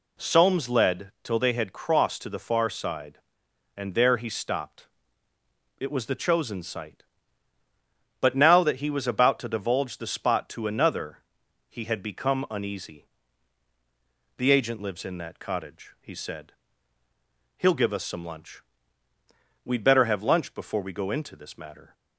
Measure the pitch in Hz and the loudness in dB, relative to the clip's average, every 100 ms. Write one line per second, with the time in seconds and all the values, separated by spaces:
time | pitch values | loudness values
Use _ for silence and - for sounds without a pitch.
0 | _ _ - 165 185 180 120 123 98 90 | _ _ 2 6 6 4 2 4 4 2
1 | 98 _ - 117 123 117 104 - - 156 | -8 _ -2 0 2 0 -4 -6 0 2
2 | 110 - 113 98 - 117 113 - 90 78 | 2 -2 -8 -8 -2 0 0 -2 -6 -6
3 | 73 - _ _ _ _ _ - 98 92 | -10 -18 _ _ _ _ _ -10 -4 2
4 | 123 120 117 - - 87 73 - - _ | 4 2 -2 -8 -4 -6 -6 -16 -20 _
5 | _ _ _ _ _ _ _ _ 135 139 | _ _ _ _ _ _ _ _ -6 -4
6 | 117 131 - 170 123 98 82 87 78 _ | -4 -4 0 0 0 -8 -8 -12 -12 _
7 | _ _ _ _ _ _ _ _ _ _ | _ _ _ _ _ _ _ _ _ _
8 | _ _ 131 135 151 175 160 104 147 143 | _ _ 0 6 8 8 4 -2 -2 -2
9 | 123 107 127 - 120 110 104 131 135 - | -2 4 4 4 -4 -2 0 0 -2 -6
10 | 113 - 127 117 - - 107 110 160 95 | -8 -2 0 0 -2 -6 -4 0 0 0
11 | 76 - _ _ _ _ _ - - 110 | -8 -14 _ _ _ _ _ -12 -6 -4
12 | 101 92 135 135 131 104 101 98 - 76 | -6 -4 -2 -2 -2 -6 -6 -8 -12 -18
13 | _ _ _ _ _ _ _ _ _ _ | _ _ _ _ _ _ _ _ _ _
14 | _ _ _ - 127 139 113 117 101 87 | _ _ _ -2 4 4 2 -6 -6 -6
15 | 98 90 82 - - 92 78 78 - _ | -8 -8 -10 -10 -6 -4 -6 _ -20 _
16 | - 90 - 80 73 _ _ _ _ _ | -16 -12 -10 -10 -12 _ _ _ _ _
17 | _ _ _ _ _ _ 185 143 113 98 | _ _ _ _ _ _ 0 2 0 0
18 | - 90 85 80 80 - _ _ _ _ | -6 -8 -8 -10 -14 -20 _ _ _ _
19 | _ _ _ _ _ _ - 123 110 135 | _ _ _ _ _ _ -6 2 6 6
20 | 113 104 110 170 - - - 107 95 95 | 6 2 2 2 0 -12 -4 -4 -4 -4
21 | 98 131 147 73 73 - 78 76 80 _ | -2 -4 -6 -14 -16 -14 -14 -16 -20 _
22 | _ | _